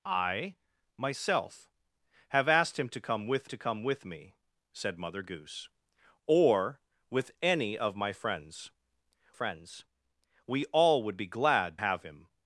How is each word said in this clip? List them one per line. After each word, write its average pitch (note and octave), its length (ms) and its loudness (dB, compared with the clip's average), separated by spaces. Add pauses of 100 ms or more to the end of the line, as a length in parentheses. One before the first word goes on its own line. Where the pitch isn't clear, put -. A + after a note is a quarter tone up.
"I, F#2+ 520 0 (420)
myself, C3 720 -2 (600)
have C#3 180 4
asked D#3+ 320 4
him C3 100 -2
to A#2 120 -10
come G#2+ 260 -2
with C3 240 -2
to - 120 -10
come A2 260 -4
with C3+ 240 -4
me," E2 300 -14 (360)
said F2+ 260 -6
Mother F2+ 240 -8
Goose, F2 460 -12 (580)
"or C#3 540 4 (300)
with C3 220 -2 (100)
any D3 360 0
of G#2+ 160 -2
my G2+ 200 -4
friends D#2+ 560 -8 (600)
friends. E2+ 520 -8 (640)
We C3+ 200 -2
all D#3 380 4
would G#2 120 -4
be G2+ 100 -6
glad G#2+ 540 0
have G2 260 -2
him." D#2 280 -20 (140)